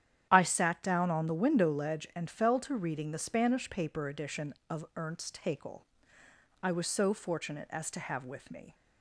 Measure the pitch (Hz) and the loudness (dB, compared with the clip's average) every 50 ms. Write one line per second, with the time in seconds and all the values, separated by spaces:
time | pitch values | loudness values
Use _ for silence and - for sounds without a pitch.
0 | _ _ _ _ _ _ 190 185 175 - - - 180 165 175 - - 190 180 175 | _ _ _ _ _ _ 8 8 8 6 2 2 2 0 0 -2 -2 0 2 2
1 | 180 175 165 160 160 165 165 160 208 285 320 233 180 160 147 143 147 151 160 156 | 2 2 2 0 0 0 0 2 2 4 6 6 6 4 4 0 -2 -2 -4 -4
2 | - - - 175 170 156 - - 220 226 247 262 247 - 285 226 175 165 156 151 | -6 -10 -8 -8 -8 -8 -2 2 2 4 4 2 0 -4 -4 -2 -2 -2 -2 -2
3 | 151 151 156 156 - - - 226 233 240 247 254 - - - - 165 147 - 160 | -4 -6 -4 -6 -6 -2 2 2 4 4 2 0 -2 -6 -4 -4 -4 -2 -2 -4
4 | 147 139 139 151 151 143 - - 151 147 - _ _ _ 170 151 160 - _ 170 | -4 -4 -6 -6 -8 -6 -6 -6 -6 -6 -8 _ _ _ -8 -8 -8 -10 _ -8
5 | 165 156 165 - - - - - - 185 147 - - - - - _ _ _ _ | -6 -6 -8 -8 -10 -12 -12 -4 -4 -4 -4 -4 -6 -14 -14 -14 _ _ _ _
6 | _ _ - - - - - - _ _ _ _ - 185 170 175 165 - - - | _ _ -20 -20 -20 -20 -20 -20 _ _ _ _ -2 -2 0 0 -2 -2 2 2
7 | 202 190 214 - - 185 170 156 - - 147 147 - - - 160 156 - - 180 | 4 2 2 0 -2 -4 -4 -2 -4 -6 -8 -8 -8 -6 -6 -6 -6 -6 -8 -8
8 | - - 147 127 127 127 139 - - - - - - - - _ _ _ _ _ | -6 -4 -6 -6 -6 -8 -12 -14 -14 -14 -16 -16 -16 -18 -20 _ _ _ _ _